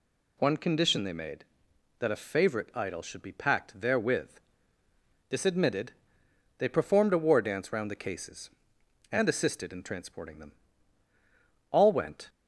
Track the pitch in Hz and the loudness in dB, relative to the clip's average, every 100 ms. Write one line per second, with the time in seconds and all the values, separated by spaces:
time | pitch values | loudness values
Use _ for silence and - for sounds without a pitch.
0 | _ _ _ _ 139 151 180 156 165 - | _ _ _ _ 0 2 0 0 2 0
1 | 98 82 78 71 - _ _ _ _ _ | -2 -6 -8 -10 -16 _ _ _ _ _
2 | 113 104 - 151 185 117 - 123 98 85 | -4 -4 -2 2 2 2 -6 -6 -6 -6
3 | - - 98 - 143 113 - 98 117 131 | -10 -12 -14 -4 0 0 -2 -6 0 0
4 | 107 110 - - _ _ _ _ _ _ | 2 -2 -2 -20 _ _ _ _ _ _
5 | _ _ _ 127 190 180 156 95 123 - | _ _ _ -2 -2 2 0 0 -8 -14
6 | _ _ _ _ _ _ 131 - - 196 | _ _ _ _ _ _ 0 0 4 4
7 | 214 175 156 139 104 98 - 110 107 101 | 4 2 6 4 4 -4 -4 -4 -4 -6
8 | - 85 - - - _ _ _ _ _ | -8 -8 -10 -16 -20 _ _ _ _ _
9 | _ 214 214 - 156 - 90 92 - 92 | _ 0 0 2 -2 -2 -10 -10 -8 -10
10 | - - 80 78 76 _ _ _ _ _ | -10 -12 -14 -14 -18 _ _ _ _ _
11 | _ _ _ _ _ _ _ 156 208 147 | _ _ _ _ _ _ _ 6 6 4
12 | 73 - - _ | -4 -10 -20 _